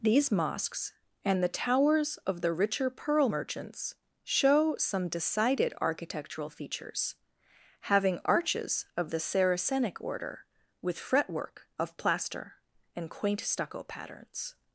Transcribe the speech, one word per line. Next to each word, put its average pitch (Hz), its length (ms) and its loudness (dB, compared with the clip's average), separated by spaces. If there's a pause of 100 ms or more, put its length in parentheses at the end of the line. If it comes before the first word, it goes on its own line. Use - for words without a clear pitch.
These 233 280 4
mosques - 640 -2 (300)
and 190 200 2
the 180 120 0
towers 294 680 2
of 175 160 0
the 170 100 2
richer 214 380 0
pearl 294 400 2
merchants - 680 -4 (280)
show 294 540 4
some 180 320 -2
decided 214 720 0
architectural 156 720 -4
features, - 640 -8 (680)
having 196 420 2
arches - 640 0 (100)
of 170 160 -2
the 160 100 -2
Saracenic 185 840 0
order, - 420 -6 (380)
with 180 160 -2
fretwork - 720 -2 (100)
of - 180 -4
plaster - 600 -2 (380)
and 165 160 -6
quaint 202 300 -2
stucco - 440 -4
patterns. - 720 -12 (180)